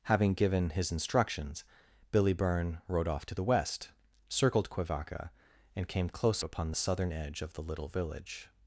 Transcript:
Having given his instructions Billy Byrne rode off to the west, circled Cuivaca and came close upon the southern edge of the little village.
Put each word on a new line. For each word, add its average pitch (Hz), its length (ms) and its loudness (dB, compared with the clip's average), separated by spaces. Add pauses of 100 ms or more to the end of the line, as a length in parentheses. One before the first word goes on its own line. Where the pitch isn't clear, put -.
Having 101 300 4
given 92 380 4
his 85 200 -2
instructions 82 720 -2 (480)
Billy 98 220 6
Byrne 87 540 0
rode 85 200 2
off 76 200 -2
to - 80 -10
the 92 80 -4
west, 104 460 0 (380)
circled 120 420 2
Cuivaca 82 600 -4 (460)
and 92 120 -4
came 90 220 -2
close - 340 0
upon 80 280 -4
the 80 60 -4
southern 90 360 0
edge 76 300 -8
of 82 120 -8
the - 80 -10
little 78 260 -6
village. 78 600 -8 (180)